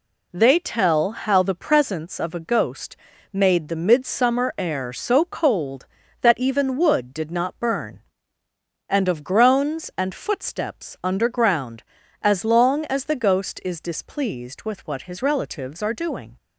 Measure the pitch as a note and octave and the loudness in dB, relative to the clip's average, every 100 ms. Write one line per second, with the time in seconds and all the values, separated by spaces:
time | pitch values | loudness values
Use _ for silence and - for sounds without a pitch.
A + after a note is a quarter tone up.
0 | _ _ _ F3+ A#3 E4+ - A#3+ F#3 D#3 | _ _ _ 2 4 4 0 0 2 2
1 | F3+ A3 - G3 F#3 F3+ - - - F3 | 0 -4 2 2 2 -4 2 2 2 -4
2 | E3 - D#3+ E3+ D#3+ A#3+ D3 C3+ - - | -6 -6 -6 -6 -2 0 0 -4 -16 -18
3 | - _ _ F#3+ F#3+ F3+ D3+ D#3+ F3 B3+ | -20 _ _ 0 2 2 0 -2 4 2
4 | B3+ - B3 A#3+ B3+ - F3+ C#3+ B2+ B2 | 2 -2 0 2 -2 -2 -4 -2 -4 -8
5 | - B3+ F4 - D4+ G3+ C#3 C3+ - _ | 2 2 2 0 2 2 -2 -8 -14 _
6 | _ _ A#3+ A#3+ B3+ C4 C4+ B3+ E4+ D3 | _ _ 2 4 0 0 -2 2 2 2
7 | B2 C#3+ D#3 F3 F3+ _ A#3+ F#3+ G#2+ G#2 | -2 -6 -4 -2 -4 _ -2 -2 -6 -12
8 | _ _ _ _ _ _ _ _ _ G3 | _ _ _ _ _ _ _ _ _ 2
9 | F#3 D#3+ D3 G3 B3+ C4+ C#4+ D#4+ - - | 2 -2 0 4 6 4 0 -4 -8 -6
10 | G3 - - G#4 - - B2+ - - - | -6 -6 -4 -4 -4 -6 -6 -8 -18 -8
11 | F#3 F#3+ A#3 A#3+ A3+ D#3+ B2 A2+ _ _ | -4 0 0 2 2 2 -4 -12 _ _
12 | _ _ G#3 G3 A3 A#3 B3+ C#4+ D#4 C4+ | _ _ 0 2 4 4 4 2 -2 -4
13 | - C#4 G#3+ F#3 G3 - F#3 E3+ - D#3+ | -2 0 2 2 -2 -8 -8 -6 -6 -8
14 | - - B3+ B2+ B2 - G#3+ G#3 - C3+ | -8 -4 -4 -4 -10 -8 -8 -8 -6 -8
15 | - F3+ C4+ D4 D3 - C3 D#3+ G#3+ A3+ | -8 -4 -2 0 -4 -6 -8 -4 -6 -4
16 | E4+ G3+ A2 A#2+ _ | -4 -6 -10 -18 _